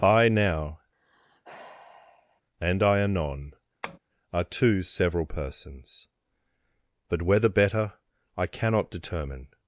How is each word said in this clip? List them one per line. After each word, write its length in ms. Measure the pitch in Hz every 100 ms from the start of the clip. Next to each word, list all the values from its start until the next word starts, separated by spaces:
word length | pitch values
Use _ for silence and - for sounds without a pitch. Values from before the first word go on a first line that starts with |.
I 280 | 101 110 117
now, 500 | 110 101 80 76 80 _ _ _ _ _ _ - - - - - - - _ _ _ _ _
and 240 | 85 92
I 160 | 101 101
anon, 520 | 101 95 76 69 71 - _ _ - - _ _ _
are 100 | 87
two 400 | 90 - 123 98
several 420 | 90 - 90 85
persons; 840 | 80 82 69 - - 67 - - - _ _ _ _ _ _ _ _ _ _
but 160 | 85
whether 260 | 85 104 110
better, 440 | 98 101 110 104 _ _ _ _ -
I 100 | 90
cannot 440 | - 113 113 -
determine. 600 | 87 - 85 71 67 64 _